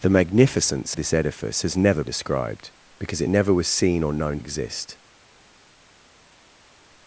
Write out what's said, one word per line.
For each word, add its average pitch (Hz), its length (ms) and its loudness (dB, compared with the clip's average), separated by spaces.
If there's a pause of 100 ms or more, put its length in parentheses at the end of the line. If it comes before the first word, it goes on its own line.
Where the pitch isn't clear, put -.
The 92 80 2
magnificence 92 840 2
this - 220 -2
edifice 76 480 -2
has 85 120 -4
never 92 280 4
described, 60 680 -6 (260)
because - 240 -6
it - 80 -2
never 98 240 2
was 87 160 2
seen 87 340 2
or 76 120 -2
known 76 260 -4
exist. 71 600 -10 (2000)